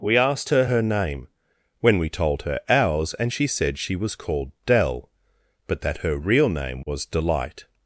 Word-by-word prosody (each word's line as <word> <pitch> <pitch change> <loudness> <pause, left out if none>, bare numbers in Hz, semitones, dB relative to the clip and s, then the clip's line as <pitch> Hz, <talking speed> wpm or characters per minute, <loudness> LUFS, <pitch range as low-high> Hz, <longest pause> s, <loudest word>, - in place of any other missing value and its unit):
"We 110 +4 +3
asked 135 +3 +2
her 130 - +5
her 125 -2 +2
name, 95 - -2 0.5
when 115 -5 +6
we 80 -2 -1
told 80 -4 -2
her - - -4
ours, 80 +2 +3
and 120 +1 -2
she 145 +2 +1
said 70 - -1
she 95 - -3
was 105 +1 -3
called 70 -1 -5 0.2
Dell, - - +2 0.6
but - - -3
that - - -3
her 75 -2 -2
real 115 - +4
name 65 -5 -5
was 75 -2 -5
Delight." 80 -5 -2
85 Hz, 185 wpm, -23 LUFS, 70-115 Hz, 0.6 s, when